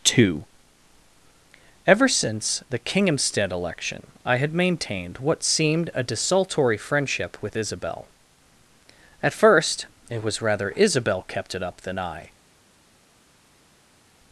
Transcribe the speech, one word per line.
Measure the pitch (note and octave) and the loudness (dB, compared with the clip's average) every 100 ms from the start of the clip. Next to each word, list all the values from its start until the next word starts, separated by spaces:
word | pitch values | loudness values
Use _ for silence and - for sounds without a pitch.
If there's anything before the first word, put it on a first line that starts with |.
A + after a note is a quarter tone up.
Two | - - G2+ D#2 - - _ _ _ _ _ _ - _ _ - - _ - | 4 4 4 2 -10 -20 _ _ _ _ _ _ -20 _ _ -20 -20 _ 4
Ever | G3+ C4 | 6 6
since | - B2 G#2+ - - - | 2 -2 -4 -4 -6 -6
the | A#2+ | -6
Kinghamstead | - F#3+ G3 C#3 - - G2 | -2 2 2 2 0 0 -2
election | F2+ F2 - - - - - | -2 -6 -6 -10 -10 -16 -10
I | - B2 | 0 0
had | D3 | 0
maintained | E3 F3+ E3+ - G2 F2 F2 | 0 0 0 -4 -6 -8 -6
what | C3+ - | -2 -2
seemed | - - D#3 D#3+ E3+ | -2 0 2 2 -2
a | - | -4
desultory | B2 A2+ - F#3 F#3 - B2+ G#2 | -4 -4 0 0 2 2 2 0
friendship | - C#3+ C3+ - F2+ - | -2 -2 -2 -4 -6 -8
with | G#2 A2 | -8 -6
Isabel. | G#2+ F#2+ E2+ - - _ _ _ _ _ _ _ - - - - | -6 -6 -8 -8 -16 _ _ _ _ _ _ _ -20 -20 -20 -4
At | C#3 | -4
first | - A3 E3 - - - _ - | 4 6 6 2 -6 -10 _ -10
it | A#2 | -6
was | A2 - | -4 -2
rather | A2+ G2+ G2+ - | -2 -2 -2 2
Isabel | G#3 C#3+ A2+ F#2 - | 2 2 0 -2 -4
kept | G2+ - | -10 -8
it | F#2 | -6
up | F2+ - | -8 -8
than | - F#2 | -8 -6
I. | F2+ D#2 - _ _ _ _ _ _ _ _ _ _ _ _ _ _ _ _ _ _ _ _ | -6 -8 -16 _ _ _ _ _ _ _ _ _ _ _ _ _ _ _ _ _ _ _ _